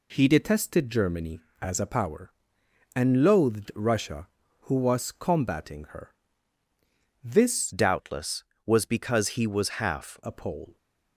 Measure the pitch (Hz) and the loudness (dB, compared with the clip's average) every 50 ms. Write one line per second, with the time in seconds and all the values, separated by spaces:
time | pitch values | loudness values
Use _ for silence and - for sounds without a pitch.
0 | _ _ - - 135 135 151 147 - - 214 214 - - - 185 143 117 113 117 | _ _ 2 2 4 6 6 4 4 2 -2 -2 -2 -2 -2 -2 -2 0 0 0
1 | 101 90 85 85 82 80 80 80 _ _ _ _ - 92 92 98 101 - - 123 | 0 0 -2 -4 -6 -8 -10 -12 _ _ _ _ -6 -4 -4 -4 -4 -2 -2 -4
2 | 101 82 73 - 92 - _ _ _ _ _ _ _ _ _ _ _ _ - 127 | -2 -4 -6 -12 -16 -20 _ _ _ _ _ _ _ _ _ _ _ _ -2 0
3 | 123 127 127 127 139 190 214 196 156 123 107 104 101 - - - 104 113 117 107 | 2 4 4 4 6 6 6 4 4 2 -2 -4 -12 -12 -10 -4 -2 0 0 0
4 | - - 78 73 90 _ _ _ _ _ _ _ _ - 135 131 127 123 123 123 | -2 -8 -10 -12 -12 _ _ _ _ _ _ _ _ -2 -2 0 2 0 0 0
5 | - - - _ - - 175 160 127 101 87 78 - - 76 73 76 - - - | -2 -8 -10 _ -2 0 0 0 0 -2 -4 -6 -8 -10 -14 -14 -14 -14 -14 -16
6 | - _ _ _ _ _ _ _ _ _ _ _ _ _ _ _ _ _ _ _ | -16 _ _ _ _ _ _ _ _ _ _ _ _ _ _ _ _ _ _ _
7 | _ _ _ _ - 117 120 196 240 240 - - - - 104 90 107 95 90 - | _ _ _ _ -14 2 4 4 4 4 2 -4 -4 -6 0 0 2 2 2 0
8 | _ - - 71 76 - - - _ _ _ _ _ - 113 113 95 _ 117 110 | _ -8 -8 -8 -6 -8 -8 -8 _ _ _ _ _ 2 4 4 4 _ -2 -2
9 | - - 123 113 101 - - 123 117 107 101 101 98 - - - 113 95 76 71 | -2 0 0 0 0 0 -2 -2 -2 0 0 0 -2 -2 -2 -2 -2 -2 -2 -4
10 | - - - - - - - - - 98 76 76 78 - - _ _ _ _ _ | -8 -16 -20 -12 -14 -14 -12 -8 -8 -8 -8 -8 -12 -16 -18 _ _ _ _ _
11 | _ _ _ | _ _ _